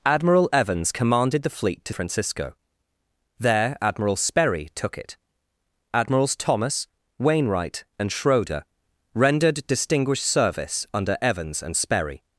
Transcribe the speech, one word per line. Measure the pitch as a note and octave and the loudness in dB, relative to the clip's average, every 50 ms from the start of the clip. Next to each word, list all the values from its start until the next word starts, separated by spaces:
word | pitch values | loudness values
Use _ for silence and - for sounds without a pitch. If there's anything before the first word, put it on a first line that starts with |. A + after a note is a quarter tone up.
| _ | _
Admiral | C3+ D3 D3+ E3 F3 F3 F3+ F3+ - | 2 2 4 4 6 6 6 4 4
Evans | - C#3 A2+ G2+ F2+ E2+ E2 - | 4 2 2 2 0 -2 -2 -4
commanded | - - A#2+ A#2 A#2+ A#2+ B2+ C3 C#3 D3+ C#3 | -2 0 2 2 4 4 2 2 0 0 -2
the | - | -4
fleet | - - - G2 E2+ - _ | -6 -2 -2 -2 -2 -2 _
to | - | -10
Francisco; | G#2+ - F2+ F2 - A2+ - - - - C#2+ C2 - _ _ _ _ _ _ _ _ _ _ _ _ _ _ _ _ | -6 -6 -6 -4 -4 -4 -4 -4 -6 -6 -8 -8 -10 _ _ _ _ _ _ _ _ _ _ _ _ _ _ _ _
there | _ A2+ A#2+ A2 G#2+ A2 B2+ C#3+ - | _ 0 2 2 2 2 0 -2 -2
Admiral | G#2 G#2+ F#2+ - G#2+ G#2 G2 | -2 -2 0 0 0 0 0
Sperry | - - - _ E3+ E3 C3+ F#2 D#2 D2+ - _ | 0 -2 0 _ 2 2 2 0 -2 -6 -10 _
took | - - G2+ - | -8 -6 -6 -6
it; | - - - - _ _ _ _ _ _ _ _ _ _ _ _ _ _ _ - | -10 -14 -14 -18 _ _ _ _ _ _ _ _ _ _ _ _ _ _ _ -2
Admirals | A#2+ A#2 B2+ C3+ C3 C3+ C#3 - | -2 0 2 2 2 2 0 -2
Thomas, | - - - C3 G#2+ A2 C#3 - - - _ _ _ _ _ _ - | -4 0 0 0 0 0 -2 -4 -6 -8 _ _ _ _ _ _ -2
Wainwright | A#2+ D3+ D#3 D#3+ C#3+ A2 F#2+ F2+ E2+ D2 - - - _ _ - | 0 0 2 2 0 0 0 -2 -2 -6 -8 -14 -16 _ _ -6
and | G#2 G2+ | -4 -4
Schroeder | - - - C#3+ C3+ A#2+ G2 - D#2+ D2 - _ _ _ _ _ _ _ _ _ _ | -4 -2 2 2 2 2 2 -2 -6 -8 -8 _ _ _ _ _ _ _ _ _ _
rendered | A2 B2+ C#3 C#3+ D3+ E3 D#3+ D3+ D3 - | 2 2 2 4 4 2 2 0 0 -2
distinguished | - C3+ - - - E3 C#3 C3 C3+ C#3 - - | -2 -2 -2 0 0 0 0 2 0 -2 -2 -2
service | - - D#3 A#2+ G2 E2 - D2 - - - - _ - | 0 2 2 2 2 0 -4 -8 -6 -8 -8 -8 _ -4
under | G#2 G2 G2 G2 - | -2 0 0 -2 0
Evans | - B2+ G2+ F2+ D#2+ D#2 D#2 - | 0 -2 -2 -2 -6 -8 -8 -8
and | - E2+ E2+ | -8 -4 -4
Sperry. | - - _ A#2 G2 D#2+ D2 C2+ - _ _ _ | -4 -2 _ 0 0 0 -4 -6 -12 _ _ _